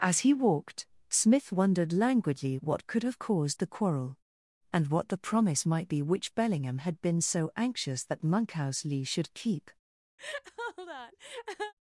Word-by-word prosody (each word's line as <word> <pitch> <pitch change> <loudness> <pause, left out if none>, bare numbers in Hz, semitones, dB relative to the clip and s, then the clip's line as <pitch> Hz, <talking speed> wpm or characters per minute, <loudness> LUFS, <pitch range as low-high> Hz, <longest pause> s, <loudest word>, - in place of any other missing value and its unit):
As 180 -2 +5
he 270 +2 +7
walked, 225 - 0 0.2
Smith 255 +2 +5
wondered 185 -3 +3
languidly 175 - +2
what 150 +3 -3
could 230 0 -1
have 250 0 -3
caused 155 -9 0
the 190 - -1
quarrel, 140 - -2 0.6
and 165 -5 +1
what 165 - 0
the 195 - -2
promise 205 - +2
might 165 +2 0
be 150 -3 -1
which 185 +6 -1
Bellingham 155 - 0
had 170 +3 -5
been 170 -1 +1
so 165 -1 +1
anxious 215 - -2
that - - -6
Monkhouse 160 - -1
Lee 140 -2 -2
should 160 +4 -3
keep. 210 -10 -4
170 Hz, 145 wpm, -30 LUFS, 145-215 Hz, 0.6 s, he